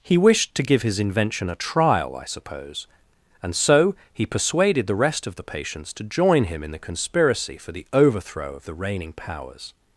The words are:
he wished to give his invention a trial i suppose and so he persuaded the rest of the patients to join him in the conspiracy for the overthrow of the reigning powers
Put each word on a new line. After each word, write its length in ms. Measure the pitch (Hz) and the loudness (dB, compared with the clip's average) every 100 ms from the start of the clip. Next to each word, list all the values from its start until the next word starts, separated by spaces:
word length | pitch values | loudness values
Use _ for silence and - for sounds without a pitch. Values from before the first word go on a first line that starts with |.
he 160 | - 175 | 4 6
wished 380 | 208 214 - | 6 6 0
to 80 | - | -4
give 200 | 131 131 | 2 2
his 180 | 117 98 | 2 0
invention 500 | 101 98 107 - 92 | 0 2 0 -2 -6
a 60 | 85 | -6
trial 600 | - 165 160 98 65 65 | -2 2 4 4 0 -8
i 100 | - | -12
suppose 640 | - - 71 69 73 - _ _ _ _ _ | -12 -10 -12 -12 -14 -16 _ _ _ _ _
and 140 | 90 - | -8 -2
so 400 | - 147 185 196 _ | 4 6 6 0 _
he 140 | - 110 | -4 -2
persuaded 600 | - - 160 196 156 101 | -2 -2 2 2 2 0
the 100 | 101 | 0
rest 300 | 143 151 - | 0 -2 -8
of 100 | 90 | -12
the 80 | |
patients 500 | - 76 71 78 78 | -10 -10 -8 -10 -12
to 100 | - | -12
join 420 | 107 - 185 160 95 | -6 2 4 4 2
him 180 | 82 | -4
in 80 | 76 | -8
the 60 | 78 | -10
conspiracy 800 | - 85 - 175 151 113 - 69 | -10 -8 -4 2 2 2 -6 -12
for 140 | - | -12
the 140 | 85 - | -14 -2
overthrow 640 | 135 143 104 - 78 71 69 | 4 4 4 -8 -10 -10 -10
of 100 | |
the 100 | - | -12
reigning 400 | 80 95 98 80 | -8 -6 -6 -8
powers 600 | - - 78 65 65 - _ _ | -12 -10 -10 -12 -16 -20 _ _